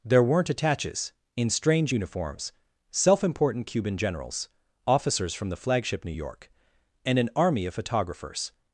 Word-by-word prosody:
There 125 +1 +7
weren't 160 +7 +3
attaches, 150 -1 -1 0.2
in 120 -2 +1
strange 155 +3 +3
uniforms, 100 - -4 0.4
self 195 +2 +5
important 145 - +1
Cuban 105 -4 -3
generals, 80 - -3 0.4
officers 85 -3 +2
from 100 +1 -5
the 90 - -6
flagship 120 -3 -1
New 85 - -6
York, 80 -1 -10 0.5
and 130 -1 +2
an 120 -2 +2
army 155 - +3
of 90 - -6
photographers. - - -4
120 Hz, 145 wpm, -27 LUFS, 95-150 Hz, 0.5 s, There